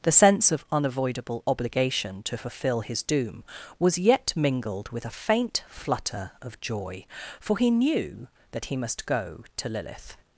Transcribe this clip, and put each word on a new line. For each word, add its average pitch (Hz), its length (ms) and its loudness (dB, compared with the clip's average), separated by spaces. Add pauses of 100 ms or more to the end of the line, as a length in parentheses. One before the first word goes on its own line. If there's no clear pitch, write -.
The 165 80 4
sense 196 400 8
of 156 200 -4
unavoidable 131 720 -2
obligation 123 760 -2
to - 140 -4
fulfil 120 480 -4
his - 200 -6
doom, 123 400 -2 (360)
was 175 200 4
yet 220 380 4
mingled 123 540 0
with 117 140 -8
a 113 60 -8
faint - 580 -2
flutter - 640 -6 (120)
of - 180 -14
joy, 98 460 -8 (340)
for 208 180 0
he 240 120 4
knew 233 580 0 (240)
that - 140 -6
he 139 100 -4
must 123 300 -6
go 98 380 -4 (120)
to - 120 -6
Lilith. - 500 -8 (180)